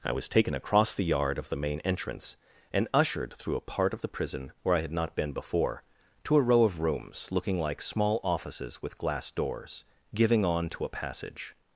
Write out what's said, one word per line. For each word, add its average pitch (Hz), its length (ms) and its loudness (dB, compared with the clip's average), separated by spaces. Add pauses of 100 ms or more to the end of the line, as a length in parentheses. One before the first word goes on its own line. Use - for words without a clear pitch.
I 60 100 0
was 65 140 -2
taken 92 280 4
across 104 400 4
the 98 100 0
yard 71 320 2
of 69 120 -8
the 71 120 -2
main 73 200 -2
entrance - 540 -4 (380)
and 120 180 2
ushered 127 420 0
through - 220 -4
a 67 60 -2
part - 320 0
of - 80 -8
the - 60 -4
prison 69 440 -4 (120)
where 90 120 4
I 80 60 2
had 76 100 -6
not 82 240 -2
been 76 160 0
before 67 520 -2 (400)
to 151 140 4
a 143 40 6
row 120 220 6
of 92 160 2
rooms 67 500 -2
looking 92 300 0
like 76 240 -2
small 107 400 0
offices 76 580 -4
with - 160 -8
glass 76 340 -2
doors, 64 520 -4 (320)
giving 110 280 4
on 85 260 2
to - 160 -4
a 69 40 -6
passage. - 680 -8 (200)